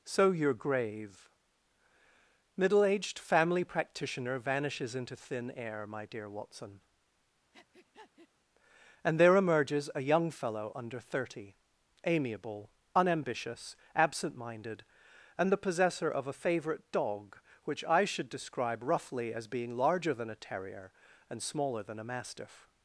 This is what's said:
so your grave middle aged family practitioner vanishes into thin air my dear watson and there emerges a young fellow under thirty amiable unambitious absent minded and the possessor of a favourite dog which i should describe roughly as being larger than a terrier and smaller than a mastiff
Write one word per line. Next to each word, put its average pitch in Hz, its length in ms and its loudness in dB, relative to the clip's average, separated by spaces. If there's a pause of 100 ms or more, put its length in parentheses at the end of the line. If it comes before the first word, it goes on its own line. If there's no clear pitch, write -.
so 196 280 6
your 147 240 2
grave 107 720 -4 (1300)
middle 196 260 6
aged 196 360 0
family 175 440 4
practitioner 135 760 -4
vanishes 135 560 -2
into 127 200 -6
thin 123 360 -8
air 110 340 -8
my 107 220 -10
dear 107 200 -10
watson 101 540 -12 (2250)
and 160 160 0
there 180 160 10
emerges 151 600 4
a 147 60 -2
young 160 280 4
fellow 110 460 -6
under 120 240 -8
thirty 113 560 -6 (500)
amiable 113 640 -2 (260)
unambitious 160 800 0 (200)
absent - 420 0
minded 113 480 -10 (540)
and 180 120 2
the 196 60 4
possessor 175 540 2
of 127 160 -2
a 139 60 -6
favourite 160 580 -2
dog 104 480 -2 (260)
which 147 200 -4
i 170 200 6
should 156 240 -4
describe 117 540 -4
roughly 123 500 -2
as 113 140 -6
being 120 280 -4
larger 156 380 2
than 113 160 -4
a 110 60 -10
terrier 98 580 -10 (380)
and 123 100 -8
smaller 135 420 -4
than 107 160 -10
a 110 60 -10
mastiff - 680 -10 (140)